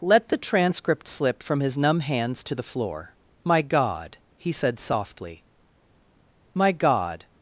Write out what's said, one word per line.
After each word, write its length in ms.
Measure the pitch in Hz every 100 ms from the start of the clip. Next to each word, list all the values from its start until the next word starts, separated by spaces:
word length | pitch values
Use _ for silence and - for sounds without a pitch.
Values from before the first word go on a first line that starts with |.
let 260 | 175 220 -
the 80 | 302
transcript 680 | - 196 180 180 - 151 -
slip 360 | - 135 120
from 160 | - 143
his 180 | 139 131
numb 220 | 147 165
hands 440 | 143 131 117 127
to 120 | -
the 80 | 127
floor. 540 | - 131 104 78 80 _ _ _
"My 180 | 175 165
God," 560 | 143 156 123 82 80 - _ _
he 160 | 170
said 260 | 156 131 120
softly. 640 | - 117 98 - 87 82 _ _ _ _ _ _ _ _ _ _ _
"My 180 | 180 196
God!" 540 | 170 151 117 87 85 - _